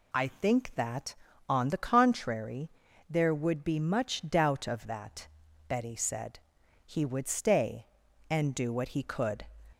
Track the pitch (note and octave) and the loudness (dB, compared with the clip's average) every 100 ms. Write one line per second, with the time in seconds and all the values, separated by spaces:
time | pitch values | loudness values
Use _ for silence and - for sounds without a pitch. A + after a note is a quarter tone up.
0 | _ B2+ C3 - G3 B3 B3+ - A#2 B2 | _ -2 -2 0 4 4 2 -4 -2 -4
1 | - - - - - C3 B2+ E3 - A#3+ | -8 -16 -20 -20 0 0 2 -2 2 6
2 | B3+ A#3 - A2 A2 A#2+ D#3+ - _ - | 6 2 -4 -4 -6 -8 -10 -14 _ -20
3 | _ D#3+ E3 D3+ D#3+ D#3 D#3 D#3 D#3 G#3 | _ 2 4 2 0 0 -2 0 0 0
4 | B3+ - D#3 F3 D3+ C#3 - A#2 A2 A2 | -2 -6 0 4 4 2 -4 -6 -6 -10
5 | G#2 - - - - - - B2 A#2 A2+ | -10 -16 -18 -20 -20 -20 -6 -6 -6 -4
6 | - A2 A2+ - _ _ _ _ _ - | -4 -4 -8 -12 _ _ _ _ _ -2
7 | D3 C3 C#3 - - F#3 A2 A2+ - _ | 0 -2 -4 -2 4 4 2 -6 -16 _
8 | _ _ - D#3+ D3 C3 A#2+ A#2 B2+ C#3+ | _ _ -2 2 2 0 -2 -2 -2 -4
9 | - - A2+ G#2 - - - | -4 -2 -2 -2 -10 -18 -20